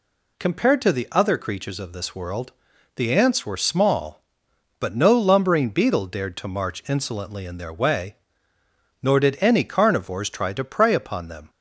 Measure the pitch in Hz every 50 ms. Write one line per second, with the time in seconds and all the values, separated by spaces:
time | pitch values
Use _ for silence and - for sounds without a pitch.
0 | _ _ _ _ _ _ _ _ - 180 175 - - 254 285 269 - 214 143 127
1 | 117 - - 170 202 208 170 - - - 104 95 - - 92 92 98 85 87 90
2 | 85 - - 95 90 85 95 113 131 - _ _ _ _ _ _ _ _ _ -
3 | 123 113 127 180 240 262 - - - 107 98 - - - - 170 208 208 143 90
4 | 78 76 - _ _ _ _ _ _ _ _ _ _ _ _ _ - 101 98 117
5 | 151 196 240 240 208 185 190 202 190 185 175 156 135 113 98 - 220 262 208 120
6 | 98 90 - 101 98 95 85 - - 98 92 98 95 92 - - _ - 143 143
7 | 139 - 120 104 101 104 104 101 95 87 87 87 87 80 80 85 123 151 147 98
8 | 90 101 - _ _ _ _ _ _ _ _ _ _ _ _ _ _ _ _ _
9 | - 131 139 139 139 139 135 - - 226 247 185 110 - - - 208 226 180 110
10 | 90 - 92 95 104 - - - 98 92 101 - 127 - - - 214 233 208 135
11 | - - 107 90 85 82 82 78 78 - _ _